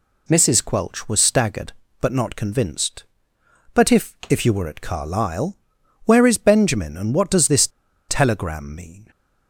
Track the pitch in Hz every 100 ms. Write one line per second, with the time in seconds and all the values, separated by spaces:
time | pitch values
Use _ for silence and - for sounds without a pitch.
0 | _ _ _ 170 - 117 - 107 87 -
1 | - 107 - 131 110 92 76 - _ _
2 | 127 127 110 - 104 117 98 - - -
3 | _ _ _ _ _ _ _ - 226 233
4 | - _ - 135 120 98 82 - - 80
5 | 73 95 101 82 165 - _ _ _ _
6 | - 233 247 214 - 214 202 117 78 80
7 | 107 143 190 185 147 139 - _ _ _
8 | _ - 135 107 87 78 71 78 85 95
9 | 107 _ _ _